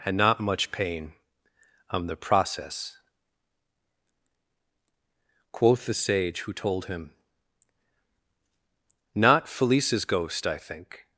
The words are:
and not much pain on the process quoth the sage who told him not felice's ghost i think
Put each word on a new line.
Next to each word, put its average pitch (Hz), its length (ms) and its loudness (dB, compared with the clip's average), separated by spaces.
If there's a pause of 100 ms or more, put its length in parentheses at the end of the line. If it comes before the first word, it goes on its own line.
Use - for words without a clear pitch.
and 95 140 -2
not 107 220 4
much 101 320 -2
pain 82 420 -6 (760)
on 90 180 -2
the 85 80 -6
process - 840 0 (2500)
quoth 120 340 4
the 117 80 -4
sage 95 480 -2
who 98 120 -10
told 95 320 -4
him 82 280 -10 (2000)
not 127 340 6
felice's 127 580 2
ghost 87 420 -4
i 80 120 -2
think - 480 -16 (120)